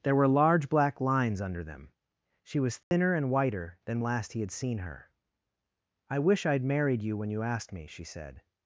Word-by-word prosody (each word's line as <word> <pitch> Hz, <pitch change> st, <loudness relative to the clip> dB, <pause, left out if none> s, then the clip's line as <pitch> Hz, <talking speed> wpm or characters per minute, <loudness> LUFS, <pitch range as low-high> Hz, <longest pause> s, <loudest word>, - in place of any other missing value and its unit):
There 140 Hz, -1 st, +3 dB
were 140 Hz, 0 st, +6 dB
large 150 Hz, +3 st, +5 dB
black 145 Hz, -1 st, +2 dB
lines 130 Hz, -6 st, +1 dB
under 90 Hz, -3 st, -6 dB
them. 70 Hz, -4 st, -15 dB, 0.5 s
She 150 Hz, -, -3 dB
was 130 Hz, -3 st, -1 dB
thinner 180 Hz, +1 st, +1 dB
and 150 Hz, -6 st, 0 dB
whiter 100 Hz, -10 st, -1 dB
than 115 Hz, +1 st, -3 dB
last 120 Hz, -2 st, -3 dB
he 115 Hz, -, -4 dB
had 100 Hz, -3 st, -6 dB
seen 120 Hz, +2 st, -4 dB
her. 85 Hz, -8 st, -12 dB, 1.0 s
"I 135 Hz, +1 st, -2 dB
wish 190 Hz, +5 st, +3 dB
I'd 140 Hz, -4 st, +1 dB
married 140 Hz, -4 st, +1 dB
you 110 Hz, 0 st, -3 dB
when 105 Hz, 0 st, -5 dB
you 105 Hz, +1 st, -4 dB
asked 115 Hz, -1 st, -4 dB
me," 85 Hz, -6 st, -12 dB
she -, -, -14 dB
said. -, -, -14 dB
125 Hz, 200 wpm, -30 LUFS, 105-140 Hz, 1.0 s, were